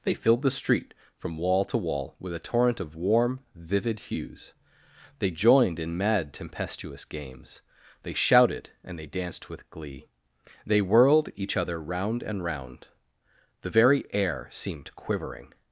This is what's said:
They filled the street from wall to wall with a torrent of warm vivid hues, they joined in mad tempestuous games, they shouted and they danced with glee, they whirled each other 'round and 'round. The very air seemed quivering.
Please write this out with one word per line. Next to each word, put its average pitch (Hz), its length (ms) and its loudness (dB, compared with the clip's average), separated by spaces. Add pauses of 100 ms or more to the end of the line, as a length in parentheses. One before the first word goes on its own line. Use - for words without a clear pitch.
They 95 100 0
filled 117 280 4
the 139 100 4
street - 420 0 (220)
from 82 220 -6
wall 92 280 2
to - 120 -2
wall 76 420 -4
with 87 140 -6
a 82 60 -4
torrent 120 400 0
of 80 160 -8
warm 117 460 0 (140)
vivid 98 440 -2
hues, 67 540 -8 (680)
they 101 100 0
joined 98 480 6
in 82 200 -4
mad 95 360 0
tempestuous - 720 -8
games, 67 560 -12 (400)
they 87 140 -8
shouted 123 560 4 (120)
and 87 140 -10
they 78 80 -10
danced 87 460 -6
with - 200 -12
glee, 71 380 -10 (580)
they 104 140 4
whirled 127 560 4
each 98 220 -4
other 85 240 -2
'round 95 400 -4
and 101 200 -4
'round. 69 460 -6 (760)
The 90 60 -4
very 117 360 4 (100)
air 85 380 -2
seemed 76 420 -6
quivering. 67 600 -6 (160)